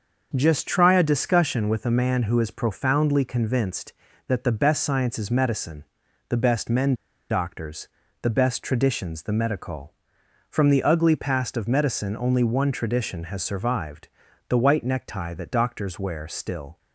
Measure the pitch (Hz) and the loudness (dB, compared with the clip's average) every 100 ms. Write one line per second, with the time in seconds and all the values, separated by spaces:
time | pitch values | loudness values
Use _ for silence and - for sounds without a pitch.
0 | _ _ _ 127 151 156 - - 180 185 | _ _ _ 2 2 2 -2 4 6 6
1 | 156 143 - 175 156 120 104 110 120 120 | 4 0 2 2 2 0 0 0 2 2
2 | 127 127 110 120 110 - 117 - 135 143 | 2 0 2 0 0 -2 -4 -2 0 2
3 | 151 143 131 123 110 123 98 - - _ | 2 2 0 0 0 0 -2 -4 -12 _
4 | _ _ - 127 123 107 143 151 - 135 | _ _ -4 0 0 2 2 2 0 0
5 | 127 - 101 127 123 110 - 76 - _ | 0 -2 -2 0 0 -2 -6 -12 -16 _
6 | _ _ _ 120 123 117 - 120 139 127 | _ _ _ 0 2 0 0 0 2 0
7 | _ _ _ 101 87 - 78 76 - _ | _ _ _ -2 -2 -6 -10 -10 -16 _
8 | _ _ 120 113 127 - - 123 135 - | _ _ -2 2 2 0 -2 2 2 0
9 | 90 80 - 107 113 104 - 76 71 _ | -6 -6 -2 -2 -2 -4 -6 -10 -10 _
10 | _ _ _ _ _ - 143 139 143 165 | _ _ _ _ _ 2 4 4 4 4
11 | 165 156 - 131 127 120 104 135 147 - | 4 2 0 -2 -2 -4 0 2 0 -2
12 | 101 104 123 127 117 123 143 - 110 120 | -4 -2 0 2 2 2 0 -2 -2 -2
13 | 113 85 82 95 - 98 120 123 78 73 | -2 -8 -6 -6 -4 -4 -2 -2 -4 -10
14 | - _ _ _ _ 123 131 156 127 131 | -20 _ _ _ _ 2 4 2 0 -4
15 | - 101 85 85 85 117 120 - 98 87 | -4 -8 -6 -6 -2 0 -2 -2 -8 -4
16 | 98 80 78 - - 87 71 - _ | -4 -4 -8 -8 -6 -6 -8 -16 _